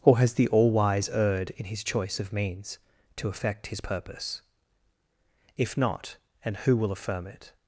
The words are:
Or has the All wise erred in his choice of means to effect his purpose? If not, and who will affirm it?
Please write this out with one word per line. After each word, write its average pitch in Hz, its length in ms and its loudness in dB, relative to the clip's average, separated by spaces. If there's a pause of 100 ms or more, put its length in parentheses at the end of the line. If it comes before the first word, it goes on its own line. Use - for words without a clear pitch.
Or 127 140 10
has 123 160 4
the 123 140 4
All 113 240 6
wise 101 380 2
erred 98 420 0
in - 140 -10
his 104 180 -8
choice - 380 -4
of 98 120 -8
means 101 460 -6 (380)
to - 120 -6
effect - 400 -6
his - 140 -8
purpose? - 600 -8 (1160)
If - 200 -2
not, - 400 -2 (280)
and 104 120 -4
who 127 200 2
will 107 160 0
affirm 92 340 -6
it? - 260 -18 (140)